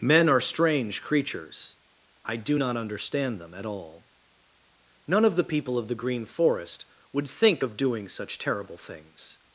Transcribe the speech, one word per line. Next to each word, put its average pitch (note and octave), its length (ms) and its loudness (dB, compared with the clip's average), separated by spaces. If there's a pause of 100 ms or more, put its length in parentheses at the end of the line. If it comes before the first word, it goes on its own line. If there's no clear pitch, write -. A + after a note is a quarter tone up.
Men D#3+ 260 8
are C3+ 100 6
strange C#3+ 640 0
creatures. - 720 -4 (500)
I A2+ 100 -4
do A#2+ 220 -2
not B2+ 220 0
understand A2+ 640 -4
them E2+ 120 -14
at G2+ 140 -10
all. E2+ 380 -10 (1040)
None G#3 160 4
of G3 100 6
the E3+ 80 4
people C3+ 340 0
of A2 120 -2
the A#2+ 60 0
Green A#2+ 300 -2
Forest A2 600 0 (260)
would C#3+ 160 -2
think G3 380 4
of A2 160 -4
doing A#2+ 280 0
such - 320 -6
terrible G2+ 380 -4
things. D#2 640 -16 (160)